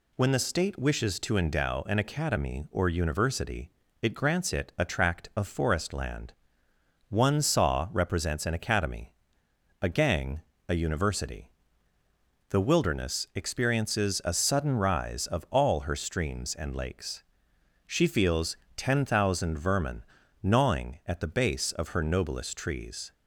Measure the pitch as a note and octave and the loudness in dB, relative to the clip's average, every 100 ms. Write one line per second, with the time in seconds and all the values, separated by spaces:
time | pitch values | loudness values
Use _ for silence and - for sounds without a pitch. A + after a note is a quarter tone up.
0 | _ - C3 C3 - - F#3+ - C3 D3 | _ 2 4 4 0 0 -2 0 0 2
1 | A2 F2 - G#2 E2 D2+ C2 B1+ F2 G#2 | 0 -2 0 2 2 2 0 -2 -2 -2
2 | G2+ - D#3+ G#2+ C2+ B1+ D2+ G#2 F2+ E2+ | -2 -4 -2 -2 -2 -6 -6 0 2 2
3 | E2+ F2+ B2+ - C2 A#1+ - _ _ _ | 0 2 0 0 -6 -8 -12 _ _ _
4 | A2+ - C#3 F3+ F3+ C#2+ - - - - | -2 0 0 0 -2 -4 -4 -4 -4 2
5 | F2 E2+ - - G2+ - C3+ E2+ - C#2+ | 2 0 -6 -6 -4 -2 0 0 -2 -6
6 | B1+ A#1 A#1 _ _ _ _ _ _ _ | -6 -8 -12 _ _ _ _ _ _ _
7 | _ G2+ C3+ D3 C#3+ - D#2+ C2 E2+ F#2+ | _ 4 4 4 2 4 4 2 0 0
8 | F2 F2 D#2+ D2+ E2 E2 - A2 D2+ A#1 | 0 0 0 -2 -4 -4 0 0 0 -6
9 | G#1 _ _ _ _ _ _ _ F#2 E2+ | -12 _ _ _ _ _ _ _ -2 2
10 | D3+ E2 C2+ D2 _ _ - F2 E2 D2+ | 2 2 -2 -6 _ _ -2 0 2 2
11 | G2+ F#2+ F2 - - _ _ _ _ _ | 0 0 -6 -10 -16 _ _ _ _ _
12 | _ _ _ _ _ G2 G#2 E3+ G#2 C#2 | _ _ _ _ _ 2 6 4 4 -2
13 | C2 - - G2 - - A#2+ A2+ G#2+ - | -4 -6 -6 -8 -8 -2 0 0 0 0
14 | G2+ F#2+ - - - C#3 D3 B2 G2 D#2+ | 0 0 -2 0 0 2 0 2 2 0
15 | A#1 A#1+ - E2+ - C3 C#3+ D#2 D2+ D2 | -2 -6 -4 -6 0 2 4 2 -2 -4
16 | - F#2+ D#2 B1 B1+ - D2+ C2 B1+ - | -4 -4 -4 -4 -8 -6 -6 -4 -6 -8
17 | - - _ _ _ _ _ _ _ - | -12 -12 _ _ _ _ _ _ _ 0
18 | F3 B2+ F2+ D#2+ D#2+ - _ - - C#3 | 2 4 2 2 -2 -6 _ -6 0 0
19 | C3 A2 G2+ F2 E2+ D#2 F2 G2 C2+ A#1 | 2 2 2 2 -2 -2 0 0 0 -6
20 | - - _ _ F#2 A#2 C#3 D2 B1 - | -14 -20 _ _ 4 4 4 2 -4 -10
21 | - F2 D#2+ B2 B2 C2+ - - D#2+ F2 | -6 -4 -2 0 0 0 -4 -4 -4 -2
22 | D#2 F#2 E2 B1+ - - - C2 A#1 - | 2 2 0 -4 -6 -8 -6 -6 -8 -12
23 | - _ | -14 _